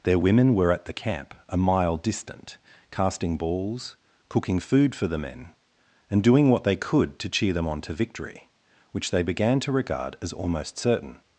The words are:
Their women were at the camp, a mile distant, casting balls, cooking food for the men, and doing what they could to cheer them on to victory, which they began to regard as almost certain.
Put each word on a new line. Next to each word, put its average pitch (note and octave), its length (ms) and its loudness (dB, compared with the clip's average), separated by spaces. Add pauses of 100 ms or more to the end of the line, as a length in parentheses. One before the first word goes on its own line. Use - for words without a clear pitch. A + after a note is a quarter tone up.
Their F#2 160 4
women A2+ 360 6
were F2+ 180 4
at F2 140 0
the - 80 -10
camp, D#2 400 -8 (160)
a F#2 80 -2
mile F#2 400 2
distant, - 600 -8 (320)
casting F2+ 460 -2
balls, F#2 640 -6 (320)
cooking G2 280 -2
food C3+ 380 2
for G2 120 -4
the D#2+ 100 -4
men, C#2 320 -10 (600)
and G2+ 140 0
doing C3+ 260 6
what A#2 140 4
they G2 120 2
could F#2 440 0
to G2+ 100 -8
cheer G2+ 220 0
them E2+ 160 -2
on D2+ 140 -6
to - 120 -10
victory, - 560 -8 (420)
which - 180 -6
they F2+ 120 2
began G#2 380 0
to C#3 120 -4
regard C#2+ 500 -4
as F2 100 -8
almost E2 460 -6
certain. C#2+ 420 -2 (180)